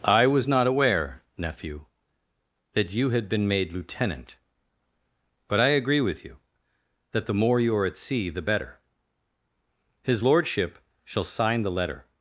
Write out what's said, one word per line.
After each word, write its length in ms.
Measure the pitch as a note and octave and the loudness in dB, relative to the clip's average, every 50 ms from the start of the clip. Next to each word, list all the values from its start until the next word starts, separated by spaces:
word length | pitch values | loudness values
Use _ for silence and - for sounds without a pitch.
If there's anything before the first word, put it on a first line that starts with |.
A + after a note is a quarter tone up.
| - | 2
"I 220 | F2+ G2+ A2 B2 | 4 4 4 4
was 220 | C3+ C#3+ C#3 B2 | 4 2 2 0
not 180 | C3+ C#3 B2+ B2 | 2 2 2 2
aware, 560 | B2+ C3 C#3 C#3 B2+ G2+ E2+ D2+ C#2+ C#2 - _ _ _ | 2 2 4 4 4 4 2 0 -4 -8 -16 _ _ _
nephew, 480 | - E2+ D#2+ D2+ - - D#2 D2 D2+ D2 _ _ _ _ _ _ _ _ _ _ _ _ _ _ _ _ _ _ | -6 -6 -6 -6 -8 -10 -10 -10 -10 -14 _ _ _ _ _ _ _ _ _ _ _ _ _ _ _ _ _ _
that 180 | A2 G#2 F2 | -2 -2 0
you 200 | F#2+ A2+ C3 C3 | 0 0 0 2
had 180 | A#2 A#2+ A2 F#2 | 0 0 0 0
been 180 | A2 G#2 G#2 | 0 0 2
made 240 | G2+ G2+ G2 F#2 E2 | 2 2 0 0 -2
lieutenant; 680 | E2+ F#2 F2 - - - B2+ G#2 D2+ B1+ B1+ - - _ _ _ _ _ _ _ _ _ _ _ _ _ _ _ _ _ _ _ _ _ _ _ | -4 -8 -8 -8 -4 -4 -2 -2 -2 -6 -12 -18 -20 _ _ _ _ _ _ _ _ _ _ _ _ _ _ _ _ _ _ _ _ _ _ _
but 100 | G#2 G#2 | 0 2
I 120 | A#2+ C#3 | 4 4
agree 300 | D3 C#3+ A#2+ C3 D3 D3 | 2 0 0 0 0 0
with 240 | C3 G2 D#2+ - - | 0 0 -2 -6 -10
you, 140 | D#2+ - - _ _ _ _ _ _ _ _ _ _ _ _ _ _ | -20 -20 -20 _ _ _ _ _ _ _ _ _ _ _ _ _ _
that 160 | - A2+ G#2+ | -4 -4 -2
the 80 | - G#2 | 0 0
more 240 | G2+ A2 A#2 B2 B2 | 2 2 2 2 2
you 160 | A#2+ A#2 A2 | 2 0 0
are 120 | G#2 G2 | 0 0
at 120 | F#2 - - | -2 -4 -6
sea 320 | - - C#3 A#2+ G2 F2+ | -8 -4 -4 -4 -4 -4
the 120 | D#2+ F2+ | -6 -4
better. 360 | D#2+ G#2 G#2+ G2+ - - - _ _ _ _ _ _ _ _ _ _ _ _ _ _ _ _ _ _ _ _ _ _ _ _ _ | -2 -2 -2 -2 -4 -8 -14 _ _ _ _ _ _ _ _ _ _ _ _ _ _ _ _ _ _ _ _ _ _ _ _ _
His 240 | _ C3 B2 G#2 | _ -2 -2 2
lordship 540 | A2 B2+ D3 E3+ D#3+ - - G#2+ F2+ E2 - - _ _ _ _ _ | 4 4 4 4 2 0 -2 -2 -4 -4 -6 -18 _ _ _ _ _
shall 200 | - - A2 F2 | -6 -4 -4 -4
sign 380 | - - - A2+ A2 A#2 A#2 | -2 -2 -2 0 0 0 0
the 80 | G#2+ G2 | -2 -2
letter 360 | F2+ F#2 F2+ D#2+ C2+ C2 - _ _ _ | -2 -2 -4 -4 -6 -12 -14 _ _ _